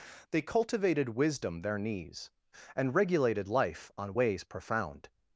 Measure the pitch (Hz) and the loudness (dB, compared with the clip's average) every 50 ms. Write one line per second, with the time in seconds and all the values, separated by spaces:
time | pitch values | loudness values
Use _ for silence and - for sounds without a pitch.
0 | - - - - - _ - 160 151 - - 233 226 - - 214 190 190 160 147 | -20 -20 -20 -20 -8 _ -2 -2 -2 2 0 0 2 2 0 2 2 2 4 4
1 | 139 120 107 117 147 160 143 - - 95 85 85 85 104 104 101 101 113 107 92 | 2 0 2 2 2 2 2 -2 -4 -4 -4 -4 -2 -2 -2 0 -2 -2 -4 -4
2 | 80 78 - - - - _ _ _ _ _ - - - - - 135 131 123 180 | -8 -10 -12 -14 -16 -16 _ _ _ _ _ -20 -20 -8 -4 -2 0 2 4 2
3 | 208 180 180 156 135 120 107 101 95 98 107 131 120 90 85 - - - _ - | 2 4 4 4 4 4 2 0 -2 0 0 0 0 0 -2 -10 -16 -16 _ -10
4 | 101 101 95 120 127 117 98 87 - _ - 92 - - 113 113 98 76 71 71 | -8 -4 2 2 2 4 2 0 -6 _ -12 -12 -6 -2 -2 -2 -2 -4 -8 -14
5 | - - _ _ _ _ _ | -20 -20 _ _ _ _ _